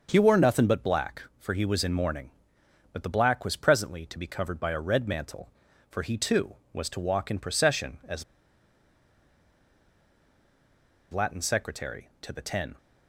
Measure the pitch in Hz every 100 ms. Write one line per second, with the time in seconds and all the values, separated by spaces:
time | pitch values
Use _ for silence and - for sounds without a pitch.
0 | - 190 214 214 131 - 113 110 95 82
1 | - - - _ - 95 104 98 90 90
2 | 87 73 65 _ _ _ _ _ _ -
3 | 90 104 120 123 98 - - 135 104 85
4 | 80 85 87 - 90 82 85 80 82 123
5 | 113 82 76 - - _ _ _ _ -
6 | 90 113 - 214 98 - _ - 85 -
7 | 90 95 - 101 - - 156 139 67 71
8 | - 82 - _ _ _ _ _ _ _
9 | _ _ _ _ _ _ _ _ _ _
10 | _ _ _ _ _ _ _ _ _ _
11 | _ 90 101 87 - 110 - - 69 55
12 | - _ - - - 101 80 - _ _